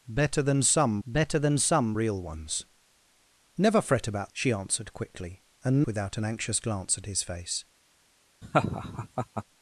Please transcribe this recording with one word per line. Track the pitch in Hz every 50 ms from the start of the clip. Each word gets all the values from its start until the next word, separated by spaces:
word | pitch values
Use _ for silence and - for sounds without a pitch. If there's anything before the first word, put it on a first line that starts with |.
| _
Better | - 110 139 147 147 - 156
than | 139 139 139 139 127
some | - - 160 147 120 107 101 -
better | 123 117 151 156 - - 156
than | 143 147 147 139
some | - - 175 156 120 110 107
real | 107 113 110 104 95
ones.' | 87 82 80 80 78 76 - - - _ _ _ _ _ _ _ _ _ _ _ _ _ _ _ _ _ _
'Never | - 185 226 214 214
fret | - - 139 113 - 117
about,' | 101 101 98 -
she | _ - - 135
answered | 113 98 95 98 - - 107 -
quickly, | _ - 110 - - - 92 85 90 - _ _ _ _
and | - 131 135 139 147
without | 120 104 104 101 95 - -
an | 107
anxious | 107 113 107 - - - -
glance | - 117 107 95 90 - - -
at | 92
his | 101 95 -
face. | - - 90 87 87 - - - - _ _ _ _ _ _ _ _ _ _ _ _ _ _ _ - - - 139 - - - - - - - - 117 - _ - 127 _ _ 110 - _ _ _